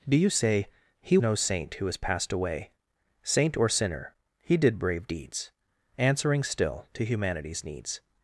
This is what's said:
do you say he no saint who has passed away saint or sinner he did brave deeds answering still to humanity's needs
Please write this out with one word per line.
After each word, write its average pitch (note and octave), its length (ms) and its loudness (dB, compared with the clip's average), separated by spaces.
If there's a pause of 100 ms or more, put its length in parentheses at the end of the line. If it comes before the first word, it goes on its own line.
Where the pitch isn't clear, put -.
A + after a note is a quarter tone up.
do C#3+ 80 6
you F#3 120 4
say G#2+ 380 2 (320)
he - 220 4
no A2 140 2
saint F2 400 -4
who G2 120 -4
has F2 100 -4
passed - 360 -4
away F2+ 380 -4 (520)
saint D3 340 0
or A2+ 120 4
sinner E2+ 460 -2 (280)
he F3 140 4
did A#2+ 220 4
brave F2+ 280 -2
deeds - 440 -10 (480)
answering C#3+ 440 2
still D2 520 -2
to A#2 100 -2
humanity's F#2 600 -4
needs C#2+ 360 -10 (220)